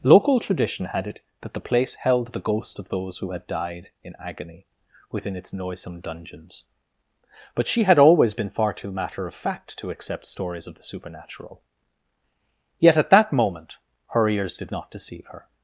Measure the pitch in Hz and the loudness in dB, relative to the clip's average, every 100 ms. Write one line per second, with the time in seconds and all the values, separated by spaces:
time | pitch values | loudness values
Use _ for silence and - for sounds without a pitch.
0 | 135 180 - 254 - 160 117 - 90 98 | 8 8 8 0 0 -2 0 -2 -4 -4
1 | 101 - _ _ 110 - - 123 127 - | -6 -12 _ _ -10 -10 0 0 0 -2
2 | 131 127 117 104 - 107 - - 92 95 | 2 2 0 -4 -2 -2 -2 -10 -6 -6
3 | 95 - 92 90 - 85 87 87 87 _ | -4 -6 -6 -6 -6 -6 -4 -8 -14 _
4 | 90 - 90 85 85 85 _ _ _ - | -18 -12 -12 -10 -12 -14 _ _ _ -20
5 | _ 107 104 92 - 95 92 90 92 87 | _ -6 -4 -8 -8 -8 -6 -6 -8 -8
6 | 85 80 85 82 82 - _ _ _ _ | -10 -10 -14 -18 -16 -18 _ _ _ _
7 | _ _ _ - - - 120 233 190 170 | _ _ _ -20 -8 -4 0 2 6 8
8 | 147 170 117 - 101 - 107 - 101 95 | 8 8 4 2 -4 0 -2 -2 -8 -6
9 | 92 - 90 - 190 185 - - 92 87 | -6 -6 -8 -6 -8 -8 -14 -10 -8 -6
10 | - 85 - - 90 87 90 87 - 95 | -6 -6 -6 -6 -6 -6 -10 -8 -10 -10
11 | - 80 - - - - _ _ _ _ | -12 -14 -16 -16 -16 -18 _ _ _ _
12 | _ _ _ _ _ _ _ _ 165 156 | _ _ _ _ _ _ _ _ 6 6
13 | - 202 214 135 107 85 82 - _ _ | 6 6 6 2 0 -2 -16 -20 _ _
14 | _ 117 110 104 95 - - 92 - 104 | _ 0 2 0 -4 -6 -8 -8 -10 -8
15 | - 85 - 85 _ _ | -8 -8 -14 -18 _ _